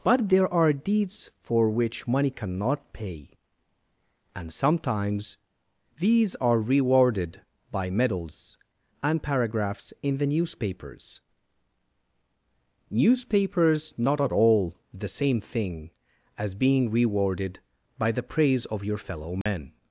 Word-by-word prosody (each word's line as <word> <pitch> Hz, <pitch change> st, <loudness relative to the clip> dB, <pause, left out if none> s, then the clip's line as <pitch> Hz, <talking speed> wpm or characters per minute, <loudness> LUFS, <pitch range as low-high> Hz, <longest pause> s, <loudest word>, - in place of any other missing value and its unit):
But 235 Hz, -4 st, +3 dB
there 190 Hz, 0 st, +4 dB
are 165 Hz, -3 st, +4 dB
deeds 200 Hz, +7 st, -2 dB
for 115 Hz, -1 st, +2 dB
which 115 Hz, +2 st, -2 dB
money 135 Hz, +3 st, +2 dB
cannot 110 Hz, +6 st, -3 dB
pay, 90 Hz, -10 st, -9 dB, 1.1 s
and 85 Hz, -3 st, -9 dB
sometimes 105 Hz, -, 0 dB, 0.6 s
these 220 Hz, +2 st, +3 dB
are 120 Hz, -2 st, +3 dB
rewarded 125 Hz, -7 st, +3 dB, 0.3 s
by 95 Hz, -2 st, -3 dB
medals 95 Hz, -, -2 dB, 0.5 s
and 155 Hz, +2 st, +1 dB
paragraphs 115 Hz, -8 st, -2 dB
in 140 Hz, -1 st, 0 dB
the 145 Hz, 0 st, 0 dB
newspapers 145 Hz, -, -3 dB, 1.7 s
newspapers 195 Hz, -, +3 dB
not 135 Hz, +5 st, +1 dB
at 140 Hz, -2 st, +1 dB
all 105 Hz, -6 st, +4 dB, 0.2 s
the 95 Hz, -, -6 dB
same 140 Hz, -5 st, +1 dB
thing 90 Hz, -8 st, -5 dB, 0.5 s
as 105 Hz, -2 st, -4 dB
being 130 Hz, +1 st, +3 dB
rewarded 100 Hz, -5 st, 0 dB, 0.4 s
by 110 Hz, +1 st, +1 dB
the 125 Hz, +2 st, -3 dB
praise 135 Hz, -2 st, +2 dB
of 105 Hz, -2 st, -5 dB
your 105 Hz, +1 st, -2 dB
fellow 85 Hz, -4 st, -8 dB
men. 95 Hz, -7 st, -4 dB
120 Hz, 115 wpm, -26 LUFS, 100-145 Hz, 1.7 s, there